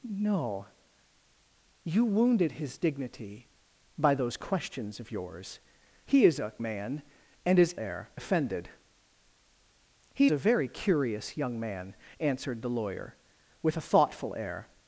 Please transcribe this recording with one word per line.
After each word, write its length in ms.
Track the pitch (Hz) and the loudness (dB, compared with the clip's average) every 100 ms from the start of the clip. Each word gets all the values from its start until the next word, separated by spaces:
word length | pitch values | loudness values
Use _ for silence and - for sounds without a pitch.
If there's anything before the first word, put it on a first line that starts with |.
"No. 600 | 233 196 208 196 123 98 98 _ _ _ _ _ _ _ _ _ _ _ | -6 -2 0 0 0 -4 -8 _ _ _ _ _ _ _ _ _ _ _
You 220 | 165 180 | -2 2
wounded 480 | 233 202 240 226 165 | 2 4 4 4 2
his 240 | - 143 - | 0 -8 -2
dignity 720 | 165 139 127 - 104 107 - _ _ _ _ - | -2 0 -8 -8 -12 -14 -18 _ _ _ _ 0
by 180 | 147 | 2
those 220 | 139 120 - | 2 0 -4
questions 640 | - 185 - - 104 110 | -4 -4 -4 -8 -8 -10
of 120 | 117 | -8
yours. 480 | 107 90 85 - - _ _ _ _ | -6 -6 -10 -14 -16 _ _ _ _
He 200 | - 277 | 2 6
is 140 | 202 147 | 6 6
a 140 | 110 - | -6 -6
man, 420 | 117 104 104 147 - - _ _ | -6 -4 -6 -8 -10 -20 _ _
and 160 | 175 185 | 2 4
is 160 | 170 - | 4 2
air 320 | 107 87 104 | -6 -6 -10
offended." 560 | - - 175 131 92 87 - _ _ _ _ _ _ _ _ _ _ _ _ _ | -14 -2 0 0 -4 -8 -20 _ _ _ _ _ _ _ _ _ _ _ _ _
"He 180 | - 277 | 2 4
a 60 | 143 | 4
very 320 | 170 240 131 | 2 2 0
curious 680 | - - 156 127 107 - - | -2 2 2 2 -2 -6 -4
young 220 | 131 117 | -4 -4
man," 380 | 113 95 92 - - - | -4 -6 -8 -14 -20 -4
answered 420 | 151 127 - 117 | -2 -2 -4 -4
the 80 | 120 | -4
lawyer, 460 | 120 104 92 - - _ _ _ _ | -2 -2 -4 -10 -16 _ _ _ _
with 140 | 160 165 | -2 -2
a 120 | - | 4
thoughtful 440 | 190 147 - 120 90 | 4 4 0 -8 -6
air. 320 | 101 87 - _ | -6 -8 -10 _